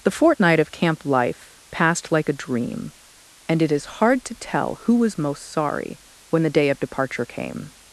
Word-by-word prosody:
The - - +3
fortnight 210 - +5
of 155 - +2
camp 160 -4 -1
life 130 -3 -1
passed 165 +1 +1
like 155 -1 +2
a 150 - +1
dream, 125 -3 -6 0.5
and 160 0 +1
it 160 -1 +2
is 145 +8 -3
hard 250 +4 +4
to - - -8
tell - - -4
who 230 - +4
was 230 -4 +2
most 145 -3 -4
sorry 150 -2 -4 0.3
when 165 0 +2
the 160 - +2
day 150 -2 +3
of 140 - -1
departure 135 -2 -3
came. 60 - -10
160 Hz, 190 wpm, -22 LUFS, 140-175 Hz, 0.5 s, fortnight